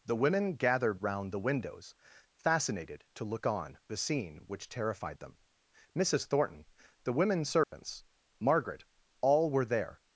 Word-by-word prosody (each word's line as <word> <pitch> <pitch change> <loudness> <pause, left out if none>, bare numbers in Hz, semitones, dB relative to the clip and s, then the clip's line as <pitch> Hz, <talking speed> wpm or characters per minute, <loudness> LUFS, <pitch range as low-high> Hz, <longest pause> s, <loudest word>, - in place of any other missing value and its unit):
The 115 - -1
women 185 - +3
gathered 125 -6 +2
round 100 -1 -2
the 100 +3 -5
windows, 135 -2 -3 0.4
fascinated 150 - 0
to - - -8
look 110 +1 -6
on - - -2
the 110 - -7
scene 115 - -2
which 100 0 -9
terrified 110 -3 -5
them. - - -16 0.6
Missus 160 -4 +2
Thornton, 110 - 0 0.4
the 125 - -1
women 180 - +3
servants, 140 - 0 0.4
Margaret, - - +2 0.4
all 150 +4 +5
were 135 -1 +3
there. - - -2
125 Hz, 140 wpm, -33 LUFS, 105-150 Hz, 0.6 s, all